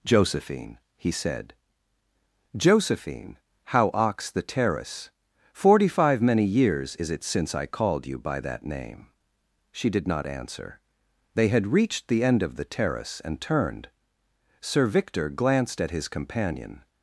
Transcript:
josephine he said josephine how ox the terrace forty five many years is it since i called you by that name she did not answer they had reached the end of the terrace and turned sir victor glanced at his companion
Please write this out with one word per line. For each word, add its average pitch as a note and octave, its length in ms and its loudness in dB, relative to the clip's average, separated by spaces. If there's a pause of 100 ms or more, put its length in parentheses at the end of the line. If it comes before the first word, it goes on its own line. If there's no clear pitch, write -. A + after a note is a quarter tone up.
josephine C#2 720 2 (180)
he F2 140 -2
said C2+ 420 -6 (1040)
josephine A#2+ 800 2 (280)
how A2+ 280 4
ox G#2+ 380 -2
the F#2 100 -2
terrace - 720 -4 (420)
forty G3+ 380 4
five C#3+ 320 2
many A2+ 200 4
years F#2+ 520 0
is E2 180 -6
it D2+ 140 -6
since - 280 -2
i C#2+ 140 -4
called D#2 400 -2
you C2 100 -8
by C#2 220 -6
that B1+ 240 -8
name C2 460 -10 (640)
she - 160 -2
did F#2 180 0
not D2+ 180 0
answer B1+ 540 -10 (560)
they A2+ 140 4
had G#2+ 260 2
reached G#3+ 320 2
the A#2 160 2
end B2 200 4
of C2+ 120 -2
the C#2+ 100 -6
terrace C2+ 600 -4
and D#2 160 -6
turned E2 480 -2 (720)
sir C3+ 260 2
victor G2+ 420 0
glanced B2 520 0
at D#2+ 100 -2
his D#2+ 160 -4
companion D2 760 -6 (180)